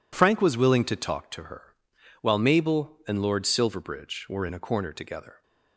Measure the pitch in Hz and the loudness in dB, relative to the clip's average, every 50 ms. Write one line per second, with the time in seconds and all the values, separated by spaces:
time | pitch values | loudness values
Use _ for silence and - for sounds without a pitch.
0 | _ _ - - 180 190 220 214 208 170 120 117 127 131 131 123 117 - 110 - | _ _ 2 4 4 4 4 4 2 2 2 4 4 4 4 4 2 0 -4 -6
1 | - - 78 71 - _ - - 78 - - - - _ _ _ _ _ _ _ | -4 -6 -6 -6 -6 _ -16 -14 -14 -14 -16 -16 -16 _ _ _ _ _ _ _
2 | _ - - _ - 113 107 104 110 131 156 165 160 160 156 151 143 135 - _ | _ -20 -20 _ 0 0 2 4 4 4 4 4 2 2 0 0 -2 -4 -12 _
3 | _ - 104 101 101 104 101 101 98 - - - 120 113 98 92 - - 73 69 | _ -4 -2 0 0 0 0 0 0 -2 0 2 0 0 0 -6 -8 -8 -10 -10
4 | 73 - - - - - 95 98 95 85 87 90 - - 120 104 95 80 - - | -10 -12 -12 -12 -10 -8 -6 -6 -4 -6 -6 -10 -6 -4 -4 -4 -4 -6 -10 -12
5 | - - 85 80 - - - _ _ _ _ _ _ _ _ | -12 -10 -10 -12 -12 -16 -20 _ _ _ _ _ _ _ _